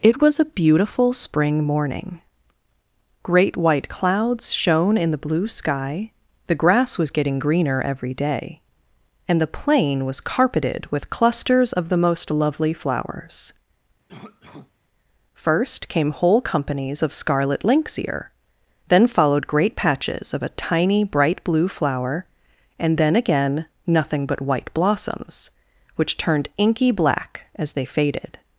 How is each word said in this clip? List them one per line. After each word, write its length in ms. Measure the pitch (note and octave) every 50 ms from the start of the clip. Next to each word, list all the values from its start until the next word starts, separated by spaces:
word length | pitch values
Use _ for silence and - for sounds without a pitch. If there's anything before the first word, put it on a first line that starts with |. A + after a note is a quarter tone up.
| -
It 160 | A3 A#3 C#4
was 200 | D4 D4+ D4 -
a 60 | D#4
beautiful 680 | D#4 _ - E3 D#3 D#3 D#3+ G3+ - - - B3 B3 B3+
spring 500 | - - - - D3+ D3 D3 D3 D3+ D3+
morning. 580 | D3 D3 D3 D3 C#3+ - - - - F3 E3 _ _ _ _ _ _ _ _ _ _ _ _ _ _ _ _ _ _ _ _
Great 340 | _ - F3 F3+ F#3+ G3+ -
white 320 | G3 E3 E3 D3+ C#3+ -
clouds 640 | - - - - F3+ F#3 G#3 A3 A#3+ B3 A#3 - -
shone 460 | - - - F3 D#3+ D#3+ F3 G3+ G#3+
in 140 | G#3+ E3 E3
the 60 | D#3
blue 300 | C#3 - - D#3+ E3 G3
sky, 640 | A3 - - - E3 C#3+ C3+ C3+ C#3 D3 F3+ A3 A3 _ _ _ _ _ _ _
the 80 | - E3+
grass 420 | C#3 D#3+ E3+ G3 A#3+ C4 - -
was 140 | - E3 C#3+
getting 260 | - D3+ C#3 C#3 C3+
greener 440 | C3+ C#3 D3 D#3+ F3+ E3+ C#3+ C3+ C3
every 320 | - C#3 C#3 C3 - B2+ C3
day, 480 | - C#3+ D3 C#3 - - - D#3 _ _ _ _ _ _ _ _ _ _ _ _ _ _
and 140 | - F3+ E3
the 120 | D#3+ D#3 -
plain 520 | - - C#4+ D4+ C4+ E3 C#3+ C#3 C3+ C3+
was 160 | C3 C3+ -
carpeted 680 | - - - - B3+ B3+ - D#3+ - B2+ - - - -
with 200 | - D3 - -
clusters 640 | - - A#3 A#3 A#3 - - - B3+ B3+ B3+ -
of 160 | - F3+ E3 E3
the 80 | F#3
most 340 | E3+ F3 F3 E3+ - - -
lovely 420 | D3+ D3+ D3+ D3+ C#3+ - D#3+ D#3
flowers. 840 | E3 - - C#3+ B2+ A#2 - - - - - - - - - - - _ _ _ _ _ _ _ _ _ _ _ - C3 - - _ _ - - - D3 C#3 _ _ _ _ _ _ _ _ _ _ _ _ _ _
First 560 | _ - E3+ D#3 F3 A#3+ - - - - _
came 220 | - E3+ D3+ C#3+
whole 300 | D3 - - F3 G3+ B3
companies 600 | B3+ - - D3+ C#3+ - D3 C#3 C3+ C3+ C#3+ -
of 120 | D#3+ D3 -
scarlet 520 | - - - C#3+ C3+ C#3 C#3 C#3+ - -
lynx 320 | G3 C4+ D#4 D4+ - -
ear, 320 | - - - - C#2+ - - _ _ _ _ _ _ _ _ _ _ _ _
then 180 | F3 F#3 A3+
followed 400 | B3 - - D#3 D3 C#3+ C#3+ C#3
great 280 | - - D3 E3 - -
patches 600 | - - E3+ C3+ - - - - - - - -
of 80 | C#3 C#3
a 60 | D3
tiny 540 | _ - - - F3 E3 F3 F#3+ G3+ G#3 G#3
bright 400 | G3+ - D3 C#3+ D3+ E3+ - _
blue 240 | - D#3+ D#3 E3+
flower, 600 | F#3+ - - D#3+ C#3+ C3 B2+ B2+ B2+ C#3 F3 - _ _ _ _ _ _ _ _ _ _
and 220 | - - D#3+ E3 D#3
then 160 | D#3 D3+ E3
again 500 | A#3 B3 - D#3+ C#3 C#3 C#3 C#3 D3+ D#3+ _ _ _ _
nothing 400 | - E3 E3 D3 - - C#3+ C#3
but 140 | C3+ C#3+ -
white 300 | C#3 C3+ C3+ B2 - - -
blossoms, 760 | D#3+ F3 G3+ G#3+ F#3 - - - - - - - - - - _ _ _ _ _ _ _ _ _
which 200 | - D#3+ - -
turned 340 | - - E3+ D#3 D3 C#3+ - _ -
inky 320 | G#3 A3 A3+ - B3+ B3+
black 540 | A3 F#3+ E3 C#3+ - - - - _ - - _ _
as 180 | - D#3 - -
they 120 | C#3+ B2+
faded. 520 | - - D3+ D3 D3 B2+ - - - - - _ _ _